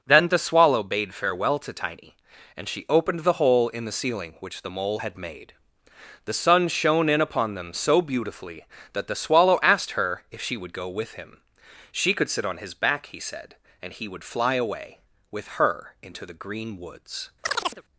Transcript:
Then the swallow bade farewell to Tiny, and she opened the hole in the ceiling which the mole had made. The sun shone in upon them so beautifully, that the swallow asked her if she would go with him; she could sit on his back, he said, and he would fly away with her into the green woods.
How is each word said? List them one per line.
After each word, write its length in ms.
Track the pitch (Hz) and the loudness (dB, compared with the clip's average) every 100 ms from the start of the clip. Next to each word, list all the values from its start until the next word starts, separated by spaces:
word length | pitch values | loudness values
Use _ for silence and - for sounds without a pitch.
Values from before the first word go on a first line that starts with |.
Then 240 | - 147 170 | 8 6 6
the 100 | 175 | 0
swallow 440 | - 165 165 123 | 4 6 6 6
bade 300 | 101 104 101 | 0 -4 -4
farewell 460 | - 98 92 110 143 | -4 -4 -2 0 -2
to 140 | - | -4
Tiny, 420 | - 85 82 80 _ _ - - - | -8 -8 -8 -20 _ _ -20 -18 -12
and 100 | 104 | -8
she 180 | - - | -8 2
opened 340 | 156 160 170 | 2 2 0
the 160 | 160 165 | 0 4
hole 300 | 139 123 117 | 6 6 4
in 160 | 117 | -2
the 60 | 113 | -6
ceiling 440 | - 131 110 85 - | -4 -4 -4 -8 -10
which 240 | 92 - | -12 -10
the 60 | 95 | -8
mole 300 | 92 98 107 | -4 -2 -2
had 220 | 110 95 | -6 -8
made. 360 | 87 78 - _ _ _ _ - - - | -12 -12 -20 _ _ _ _ -20 -20 -14
The 80 | - | -6
sun 360 | - - 180 170 | 0 4 6 4
shone 400 | - 160 160 160 | 2 2 4 4
in 120 | 151 | 2
upon 340 | 156 139 110 | 2 0 -2
them 180 | 98 87 | -4 -8
so 280 | - - 160 | -4 4 4
beautifully, 640 | 156 127 104 - 90 82 _ - - | 4 -2 -2 -8 -14 -14 _ -20 -8
that 140 | - 101 | -8 -4
the 100 | 107 | -6
swallow 420 | - 156 185 170 | 4 6 6 6
asked 300 | 156 202 - | 6 4 0
her 300 | - 92 90 _ | -2 -2 -4 _
if 120 | 110 | -12
she 160 | - 117 | -8 -6
would 160 | 90 | -8
go 140 | 92 90 | -6 -6
with 280 | 92 - | -6 -8
him; 260 | - 87 - _ _ - - - | -10 -16 -20 _ _ -20 -20 -12
she 220 | - 180 | -2 0
could 160 | 196 156 | 0 -2
sit 160 | - | 0
on 140 | 101 87 | -4 -6
his 160 | 98 | -10
back, 320 | - 113 143 - | -2 0 -2 -6
he 120 | 82 | -14
said, 360 | - 73 - - _ _ | -12 -12 -14 -20 _ _
and 100 | 90 | -16
he 160 | - 107 | -12 -12
would 160 | 90 | -10
fly 300 | - 123 120 | -8 -2 0
away 460 | 131 117 85 - - _ _ _ | 2 -2 -4 -10 -18 _ _ _
with 160 | 104 - | -10 -10
her 420 | - 131 - - _ | -6 -6 -6 -12 _
into 240 | 92 87 90 | -18 -16 -16
the 80 | |
green 420 | 80 98 110 113 95 | -14 -12 -10 -10 -12
woods. 540 | 85 - - - - _ - - 349 - _ | -14 -16 -14 -14 -14 _ -6 -6 -6 -12 _